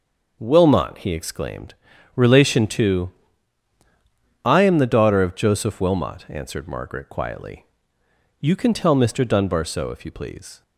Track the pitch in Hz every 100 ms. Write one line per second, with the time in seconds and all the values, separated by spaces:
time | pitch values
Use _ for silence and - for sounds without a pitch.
0 | _ _ _ _ 113 160 165 110 60 -
1 | 104 82 - - 64 50 55 - _ _
2 | _ - 120 135 139 127 107 - 107 92
3 | 87 _ _ _ _ _ _ _ _ _
4 | _ _ _ _ 117 160 202 170 127 120
5 | 110 101 92 - 110 104 110 - 90 95
6 | 65 - - 76 67 - 67 64 62 67
7 | 69 - 60 50 52 50 _ _ _ _
8 | _ _ _ _ 143 190 240 - 175 139
9 | 120 - 123 104 98 87 85 - 64 62
10 | 82 - 67 - - - _